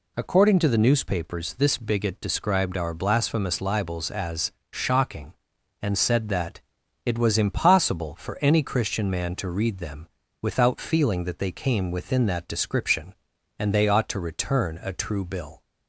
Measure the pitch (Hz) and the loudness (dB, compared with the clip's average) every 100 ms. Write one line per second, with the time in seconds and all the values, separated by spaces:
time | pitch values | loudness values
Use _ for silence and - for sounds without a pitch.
0 | _ - - 185 202 185 147 113 113 143 | _ -8 2 4 6 6 4 6 6 4
1 | - 95 82 87 82 - - - 110 104 | 2 -2 -2 -6 -6 0 0 0 -2 -2
2 | 98 92 98 - - 95 95 92 85 82 | -2 -4 -6 -4 -2 0 0 -2 -4 -2
3 | 95 107 - 110 95 - 95 107 87 85 | 0 0 0 -2 -2 -2 -2 -2 -2 -6
4 | - 101 85 85 - _ _ - - 131 | -6 -6 -6 -4 -6 _ _ -8 0 0
5 | - - 73 - _ _ _ _ 101 101 | 0 -6 -14 -18 _ _ _ _ -2 0
6 | - 117 110 92 85 - _ _ _ _ | 2 0 0 -2 -4 -10 _ _ _ _
7 | - 117 117 107 104 - 170 190 - 85 | -4 2 2 4 2 4 6 6 4 -2
8 | 78 - - - 143 160 147 127 107 - | -4 -8 -10 0 4 4 2 -2 0 0
9 | 101 90 87 90 92 90 117 95 78 76 | 0 0 -2 -4 -4 0 -2 -2 -8 -8
10 | 80 _ _ _ 110 - 123 - - 165 | -14 _ _ _ -4 2 2 0 -2 0
11 | 135 90 90 87 98 - 135 113 92 87 | 2 0 -2 -4 -4 -2 -2 0 0 -4
12 | - 131 110 87 - - - 127 - - | -2 0 2 0 -4 -6 -2 -2 -2 -4
13 | 78 - _ _ _ - 104 104 104 104 | -6 -20 _ _ _ -4 0 2 4 2
14 | - 98 85 - - 135 90 80 - 90 | 0 -4 -4 -6 -2 0 0 -4 -8 -6
15 | - 104 90 92 - - _ _ | -4 -4 -2 -6 -8 -16 _ _